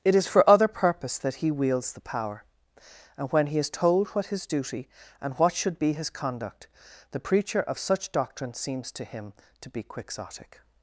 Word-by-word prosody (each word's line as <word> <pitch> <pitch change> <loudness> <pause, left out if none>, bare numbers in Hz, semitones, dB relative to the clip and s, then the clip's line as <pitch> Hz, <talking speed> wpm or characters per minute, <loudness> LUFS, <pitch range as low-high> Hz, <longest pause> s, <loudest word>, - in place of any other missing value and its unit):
It 190 0 +5
is 195 - +5
for 185 -1 +7
other 205 +2 +10
purpose 175 - 0
that 135 -1 -3
he 155 +3 0
wields 130 -3 -1
the - - -17
power; 105 -3 -6 0.7
and 140 -2 -6
when 150 -2 +4
he 150 +1 -1
is 145 -1 0
told 180 +6 +3
what 205 -2 -3
his 200 -3 -5
duty, 140 -3 -4 0.3
and 140 -2 -6
what 170 +2 +5
should 175 -1 -1
be 155 -1 +1
his 155 0 -4
conduct, 120 -7 -7 0.4
the - - -5
preacher 200 +1 +1
of - - -5
such 190 0 -1
doctrine 130 -3 -3
seems 130 0 -6
to - - -8
him 105 -3 -12 0.3
to - - -14
be - - -8
quixotic. - - -12
150 Hz, 195 wpm, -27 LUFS, 130-190 Hz, 0.7 s, other